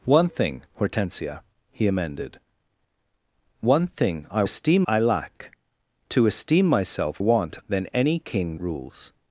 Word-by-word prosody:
"One 155 +7 +5
thing, 70 - -3 0.2
Hortensia," - - -2 0.3
he 110 - -1
amended. 90 -7 -4 1.2
"One 140 +9 +3
thing 80 - -3
I 105 -1 +1
esteem 160 - +3
I 110 - +2
lack 115 +1 -2 0.5
to 120 - +4
esteem 160 - +3
myself 95 - +1
want 115 +3 +1
than 95 -2 -2
any 145 +7 +1
king 90 - -5
rules." 80 -7 -8
110 Hz, 125 wpm, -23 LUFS, -, 1.2 s, One